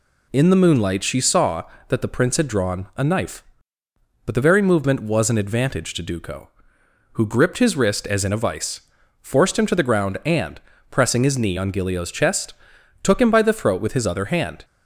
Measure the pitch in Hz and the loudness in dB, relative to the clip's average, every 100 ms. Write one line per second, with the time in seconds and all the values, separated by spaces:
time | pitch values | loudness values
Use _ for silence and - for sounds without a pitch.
0 | _ _ _ 127 175 190 180 139 101 95 | _ _ _ 2 4 6 6 4 2 -2
1 | - 127 - 185 123 82 - - _ 131 | -2 -2 0 0 0 -4 -10 -20 _ -4
2 | 113 - 127 - 147 104 92 92 95 - | -4 -2 -2 0 -2 -2 -2 -4 -8 -4
3 | 143 180 87 - - _ _ _ _ _ | -2 -2 -4 -12 -20 _ _ _ _ _
4 | _ _ - 113 147 196 190 170 139 135 | _ _ -4 2 4 4 4 2 2 -2
5 | 107 110 113 113 98 117 131 82 80 - | 0 0 2 0 0 -2 -2 -4 -8 -10
6 | 82 85 - 69 - _ _ _ _ _ | -8 -8 -10 -14 -16 _ _ _ _ _
7 | _ - 110 113 180 - 240 165 107 - | _ -4 0 4 2 4 0 2 0 0
8 | - 101 95 107 110 78 - - _ _ | -4 -2 0 0 -2 -4 -10 -10 _ _
9 | _ _ - 131 185 - 220 180 127 107 | _ _ 0 2 2 2 0 0 0 0
10 | 98 95 147 165 80 73 _ _ _ - | 0 -4 -2 -2 -4 -10 _ _ _ 0
11 | 123 120 135 131 107 87 95 98 92 90 | 0 2 0 0 -2 -2 -2 -2 -4 -4
12 | 87 - 151 196 - - - - _ _ | -6 -2 -2 -2 -8 -18 -20 -20 _ _
13 | - 196 - 220 220 214 113 92 107 131 | 0 4 4 4 2 0 0 0 -2 -2
14 | 104 87 98 170 92 78 - _ | -2 -4 -4 -4 -4 -10 -20 _